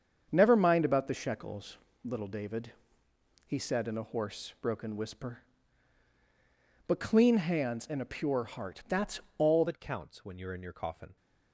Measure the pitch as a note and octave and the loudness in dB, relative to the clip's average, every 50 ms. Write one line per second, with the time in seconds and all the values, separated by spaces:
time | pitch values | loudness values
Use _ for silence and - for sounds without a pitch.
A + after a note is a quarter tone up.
0 | _ _ _ _ _ _ - E3 G3+ A3 A#3+ A3 F#3 F3 E3+ E3+ D#3 C3+ C#3 C3+ | _ _ _ _ _ _ 6 6 8 8 8 6 6 6 6 4 4 4 2 2
1 | C3+ C3+ B2 - - C3+ A2 - - G#2 G2+ G2+ - - - - _ _ _ _ | 0 -2 -6 -4 -4 -6 -6 -6 -8 -10 -10 -10 -12 -14 -18 -20 _ _ _ _
2 | - A#2+ B2 A2 G#2 G2 G2+ G#2+ G#2 G2+ G#2+ A#2 A#2+ A#2+ - _ _ _ _ _ | -10 -8 -6 -6 -6 -8 -6 -8 -6 -6 -6 -6 -8 -8 -18 _ _ _ _ _
3 | _ _ _ _ _ _ _ _ _ _ D3 C3 - - C3+ A#2+ G#2+ A#2 A2 A2 | _ _ _ _ _ _ _ _ _ _ -6 -6 -4 -2 -2 -2 -2 -2 -4 -6
4 | G#2+ - - A#2 G#2+ G2+ - - - - - _ - A#2+ A2 - - A2 G#2+ G#2 | -6 -4 -4 -4 -4 -4 -6 -10 -14 -14 -14 _ -4 -4 -2 -2 -6 -8 -6 -6
5 | A2 A2 - _ - B2 A#2+ - _ _ _ _ _ _ _ _ _ _ _ _ | -6 -8 -8 _ -10 -10 -10 -12 _ _ _ _ _ _ _ _ _ _ _ _
6 | _ _ _ _ _ _ _ _ _ _ _ _ _ _ _ _ _ - F3 - | _ _ _ _ _ _ _ _ _ _ _ _ _ _ _ _ _ -2 -2 -2
7 | - - - A3 A#3+ B3 A#3 G#3+ D#3 E3 F3 D#3 C#3 A#2+ A#2+ A#2 - - D#3 C3+ | 0 4 6 8 8 8 6 4 2 0 0 0 0 -2 -4 -6 -6 -6 -4 -6
8 | B2 - - - E3+ D3 C#3 B2+ A2+ - - C3 G#2+ F#2 - - - - - G3 | -4 -6 -6 -4 -2 0 0 0 0 -4 -8 -8 -8 -8 -10 -12 -6 -4 -4 -2
9 | G#3 - - - - _ _ - D#3 D#3 D#3+ E3 D#3+ E3 E3 _ - - C3+ G2 | -2 -4 -8 -12 -12 _ _ 2 4 4 6 4 4 0 -2 _ -8 -8 -8 -8
10 | - - - - _ G2+ F2+ F2+ F#2 F#2 F#2 F2+ F#2 F2+ E2+ - - E2 E2 _ | -8 -14 -20 -16 _ -14 -12 -10 -8 -8 -8 -8 -10 -12 -10 -8 -8 -8 -8 _
11 | F2 E2 F2 _ _ _ _ _ _ _ | -18 -20 -20 _ _ _ _ _ _ _